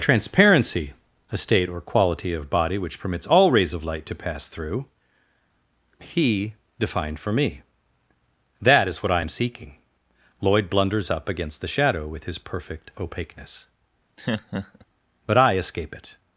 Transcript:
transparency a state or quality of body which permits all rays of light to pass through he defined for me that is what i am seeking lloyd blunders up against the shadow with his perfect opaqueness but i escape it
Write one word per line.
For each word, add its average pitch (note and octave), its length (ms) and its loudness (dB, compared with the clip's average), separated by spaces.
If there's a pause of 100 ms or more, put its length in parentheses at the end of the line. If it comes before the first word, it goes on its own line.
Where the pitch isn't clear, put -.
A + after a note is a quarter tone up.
transparency B2+ 920 2 (380)
a G2+ 60 -4
state F#2 320 2
or F2 100 -10
quality F2+ 540 0
of D2+ 160 -8
body E2+ 300 0
which F2 200 -8
permits F2 280 -6
all F3+ 240 4
rays G2 200 2
of E2 120 -6
light D#2+ 200 -6
to - 120 -8
pass D#2 320 -8
through F2 400 -8 (1120)
he G#2+ 560 0 (240)
defined D#2+ 400 -2
for G#2 140 -4
me A2 300 -2 (1000)
that A#2 260 6
is F2 160 -4
what F#2+ 80 0
i F2 120 2
am E2 80 -4
seeking A#2 500 -8 (600)
lloyd G2+ 300 2
blunders G2 400 2
up D#2+ 180 -2
against F2 340 -6
the - 120 -6
shadow G2+ 340 0
with D#2 180 -10
his E2 120 -6
perfect - 640 -10
opaqueness - 640 -10 (1600)
but A2 120 4
i B2 180 6
escape E2+ 400 -6
it - 220 -20 (200)